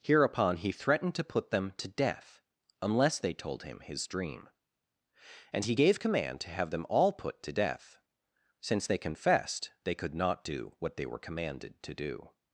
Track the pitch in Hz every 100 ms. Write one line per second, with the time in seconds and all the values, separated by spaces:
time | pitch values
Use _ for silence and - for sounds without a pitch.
0 | - 151 135 - 98 87 95 - - 147
1 | 180 - 160 113 - 101 95 - 98 -
2 | 131 - - - _ _ _ _ 101 113
3 | 147 - 95 80 80 67 76 52 - 71
4 | - 90 117 123 - _ _ _ _ _
5 | _ _ - - - 101 104 120 156 208
6 | 226 170 69 65 - 90 85 82 - 117
7 | 190 - 71 - - 73 95 62 - -
8 | _ _ _ _ _ _ - 104 - 95
9 | 82 78 170 175 - - - _ 90 85
10 | 85 80 90 - - 69 52 _ 82 -
11 | 65 60 - 82 82 67 - - - 73
12 | 73 57 - _ _